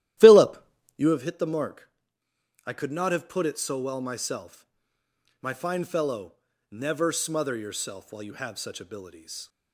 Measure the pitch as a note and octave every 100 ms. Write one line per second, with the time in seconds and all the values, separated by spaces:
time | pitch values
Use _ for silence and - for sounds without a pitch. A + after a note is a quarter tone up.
0 | _ _ A3 G#3 C#3 - _ _ _ -
1 | D3 D3+ C3+ E3+ D#3+ D#3+ A#2 - - _
2 | _ _ _ _ _ _ - - C#3 D#3
3 | F#3 F3 - F#3 D#3+ - - C3+ C3 C3+
4 | B2+ A#2 - A#2+ F2 - _ _ _ _
5 | _ _ _ _ C3 B2+ F3 F3+ E3+ E3+
6 | D3 A#2 F2+ _ _ _ _ G#2 C#3+ D#3+
7 | E3 D#3 - D#3 C#3 A#2+ G#2 - - G2
8 | - G#2+ G#2 G#2 B2+ G2+ A2 - F#2 G#2
9 | F2+ E2 D#2+ - - _ _